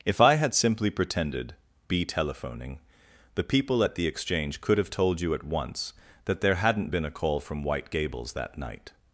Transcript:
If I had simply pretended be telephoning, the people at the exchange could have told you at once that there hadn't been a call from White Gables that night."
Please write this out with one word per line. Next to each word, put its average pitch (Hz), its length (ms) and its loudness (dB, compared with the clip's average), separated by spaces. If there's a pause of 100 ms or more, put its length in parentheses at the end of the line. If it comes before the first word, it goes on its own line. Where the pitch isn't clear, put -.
If 104 140 0
I 135 160 10
had 151 200 0
simply 110 340 2
pretended 73 640 -2 (320)
be 87 180 2
telephoning, 67 760 -6 (560)
the 98 80 0
people 131 400 2
at 101 140 2
the 85 120 0
exchange 78 540 -2
could 107 160 2
have 98 140 -2
told 92 320 0
you 82 120 0
at - 100 -4
once 73 500 -6 (320)
that 95 160 -2
there 98 140 4
hadn't 107 360 0
been 85 160 -2
a 73 60 -6
call 76 280 -2
from 73 240 -6
White 73 260 -2
Gables 67 440 -4
that - 240 -8
night." 58 340 -12 (220)